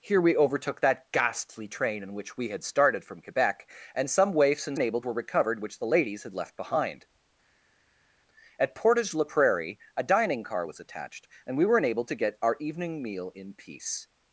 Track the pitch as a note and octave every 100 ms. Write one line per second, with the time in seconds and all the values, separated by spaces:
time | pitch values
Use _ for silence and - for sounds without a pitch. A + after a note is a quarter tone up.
0 | - G3 E3+ C3+ C3+ C#3 - - C#3 B2+
1 | _ C3+ A#2+ - - - G#2+ - B2 G#2+
2 | G2 G2+ G2 - A2+ G2 - - C#3+ G#2
3 | - F2+ - B2+ A2+ - - - - A#2+
4 | C3+ - G3+ D#3+ C#3+ D3 - C#3 A#2+ A#2
5 | B2 A2+ A2+ F3 A2+ A2+ G#2 - A2+ E3
6 | A#2+ G#2 A#2 F#2+ E2 - F#2+ C#3 A#2 C#2
7 | _ _ _ _ _ _ _ _ _ _
8 | _ _ _ _ - - C#3 - A3 A#3
9 | G#3 D#3 D3 D#3 C3 F2+ E2 G#2+ - -
10 | B2+ G3+ A3 B2+ G#2 G#2 E2+ D2+ E2+ D#2+
11 | C#2 - _ - - C3 G3+ A#3 C#3 A2+
12 | A#2+ A#2+ G#2+ - A#2 A2+ D3+ D#3 F3 D#3+
13 | A#2+ F#2+ F#2 G2 G2 F#2+ - C#2 - -
14 | - _ _